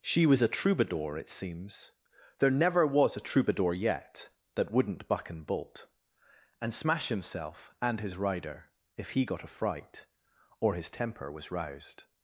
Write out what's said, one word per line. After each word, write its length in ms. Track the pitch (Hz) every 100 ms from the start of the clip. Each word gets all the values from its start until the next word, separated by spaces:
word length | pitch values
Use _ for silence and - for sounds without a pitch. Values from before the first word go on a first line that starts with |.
She 240 | - -
was 160 | 160 131
a 60 | 113
Troubadour, 680 | - 98 98 113 82 76 76
it 120 | -
seems; 600 | - 92 85 98 - - _ _ _ - _
there 120 | 139
never 340 | 135 175 175 151
was 280 | 143 131
a 60 | -
Troubadour 520 | - 135 110 92 90
yet 560 | 90 107 73 - - - _ _
that 160 | - 98
wouldn't 380 | 117 104 90 -
buck 220 | 95 -
and 160 | 82 78
bolt, 420 | 92 - - - _ _ _ _ _ _ _
and 120 | 113
smash 360 | - 156 160 -
himself 640 | 104 - 90 78 - - _
and 180 | 120 110
his 180 | 107 87
rider, 520 | 98 90 80 69 - _ _ -
if 140 | 95
he 140 | 135 120
got 180 | 87
a 40 | -
fright, 580 | - 107 76 - - - _ _ _ _ _
or 140 | 110
his 160 | 87 85
temper 400 | - 117 - 71
was 220 | 76 -
roused. 540 | 90 80 69 - - - _